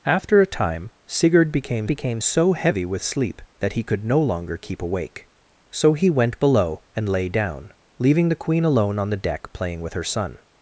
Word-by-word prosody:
After 195 +2 +5
a 190 - +4
time 90 - -4
Sigurd 165 -2 +4
became 125 -7 -3
became 125 -5 -3
so 165 +11 +3
heavy 95 - 0
with 95 +1 -5
sleep - - -2 0.2
that 100 - -2
he 115 - -3
could 105 -2 -3
no 125 +7 +2
longer 85 - -2
keep 95 +2 -10
awake, 85 - -6 0.4
so 155 0 +4
he 185 +5 +3
went 120 -7 +1
below 130 - +2
and 110 -2 -2
lay 95 -1 -1
down, 90 -8 -4 0.3
leaving 150 +7 +4
the 165 - +2
queen 165 +1 -1
alone 105 -9 +2
on 100 +1 -2
the 105 - -1
deck 95 - -6
playing 85 -2 -6
with 80 - -8
her - - -5
son. - - -4
115 Hz, 200 wpm, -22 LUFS, 95-155 Hz, 0.4 s, After